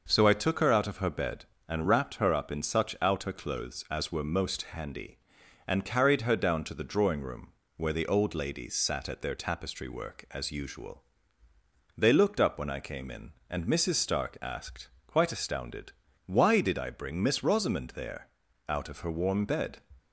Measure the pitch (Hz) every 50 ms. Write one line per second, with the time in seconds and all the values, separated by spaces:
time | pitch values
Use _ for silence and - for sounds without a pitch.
0 | _ - - - 107 104 104 104 - 156 160 - 160 143 120 107 104 104 - -
1 | 98 90 76 - 71 60 55 - - _ _ _ _ - 80 80 80 92 110 127
2 | 143 - - - 110 92 80 73 71 - 73 73 73 - - 113 107 - - -
3 | 85 95 98 92 - 98 92 - - 73 67 60 58 62 - - - - 76 78
4 | 76 - - 78 73 73 82 95 95 90 - - - - - 82 78 73 67 -
5 | 52 - - _ _ _ _ _ - - - _ _ - 95 98 - - - 127
6 | 131 139 143 135 113 123 117 98 98 90 82 80 78 - 78 69 76 69 - 101
7 | 104 92 78 71 69 64 62 55 - - _ _ _ _ _ - 80 78 76 80
8 | 80 - 98 104 104 104 - 80 71 69 69 69 60 - - - - - 76 69
9 | 67 - 65 - - 73 65 - - - 85 - - - - - 69 64 60 60
10 | 53 55 - - - _ - 69 65 - 71 73 69 65 - 62 57 50 50 -
11 | _ _ _ _ _ _ _ _ - _ _ _ _ _ _ _ _ _ _ -
12 | 92 113 131 170 202 196 - - 110 87 - - 73 71 69 67 - - 76 67
13 | 65 64 58 55 53 - - _ _ _ - 90 82 104 151 170 - 190 151 -
14 | - - 90 69 64 - - - - 64 60 - - - - - - - - -
15 | _ - - 156 170 165 - - - - 73 67 62 58 58 53 - - _ _
16 | _ _ _ _ _ - 92 107 156 208 226 214 123 98 85 - 64 62 60 -
17 | 71 67 76 87 98 131 143 - - 147 202 220 202 151 98 73 65 62 - -
18 | 64 57 50 - - _ _ _ _ _ _ _ _ - 76 73 - - 73 -
19 | - 85 80 82 90 95 98 101 104 104 143 160 110 - - - _ _ - -
20 | _ _